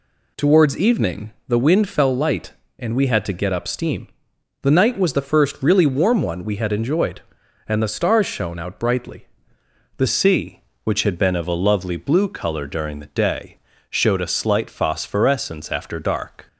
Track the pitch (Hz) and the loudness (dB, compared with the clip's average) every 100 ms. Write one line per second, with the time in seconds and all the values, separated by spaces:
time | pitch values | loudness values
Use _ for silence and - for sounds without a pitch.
0 | _ _ _ - 147 156 151 131 208 180 | _ _ _ -2 4 6 6 4 2 2
1 | 101 - 107 - - 120 139 190 202 - | 0 -2 -10 -14 -2 2 4 2 2 0
2 | 135 127 156 95 - _ _ - 117 120 | 0 0 -2 -2 -6 _ _ -10 -4 0
3 | 135 113 101 90 98 90 - - 165 107 | 2 0 0 -2 -2 -2 -6 -6 -4 -4
4 | 107 _ _ _ _ _ 139 156 220 240 | -8 _ _ _ _ _ 2 4 2 2
5 | 180 - - 156 143 - 139 196 151 131 | 0 -2 0 2 2 0 2 4 4 2
6 | 196 240 101 85 101 101 107 104 113 160 | 2 2 0 -4 -6 -4 -2 -2 -2 -2
7 | 92 90 _ _ _ _ - 107 110 - | -2 -4 _ _ _ _ -4 -2 -2 -2
8 | 175 226 196 - 87 85 85 - 120 123 | 2 2 0 -4 -6 -6 -10 -4 -2 -2
9 | - - - _ _ _ _ _ _ - | -4 -16 -20 _ _ _ _ _ _ -2
10 | 131 - 196 160 85 - _ _ - 104 | -2 2 2 2 -2 -14 _ _ -2 0
11 | 107 87 95 90 82 87 98 104 90 87 | 0 2 0 0 -2 0 2 2 -2 -4
12 | 135 170 202 - 87 78 69 82 78 73 | 0 0 0 -4 -4 -4 -6 -6 -6 -8
13 | 71 - 101 71 - _ _ _ _ - | -6 -2 -2 -2 -10 _ _ _ _ -2
14 | 113 95 87 - 110 104 - - 82 76 | 0 0 -2 -4 0 0 -2 -2 -2 -2
15 | - 101 120 139 - 80 - 73 - 82 | -4 0 0 0 -4 -10 -6 -8 -6 -6
16 | 80 80 - - - | -4 -4 -6 -16 -20